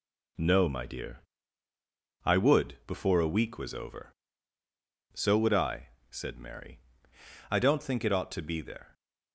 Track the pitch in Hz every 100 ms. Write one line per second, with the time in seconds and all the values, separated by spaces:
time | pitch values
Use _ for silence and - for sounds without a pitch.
0 | _ _ _ - 80 95 87 64 60 62
1 | 58 58 _ _ _ _ _ _ _ _
2 | _ _ - 92 113 117 71 - - 92
3 | 95 90 80 95 113 - 64 60 58 57
4 | - _ _ _ _ _ _ _ _ _
5 | _ - - 107 110 101 69 55 60 _
6 | _ - 69 60 58 55 - - _ _
7 | _ - - - - 104 123 147 - 123
8 | 107 95 - - 80 82 64 50 - _
9 | _ _ _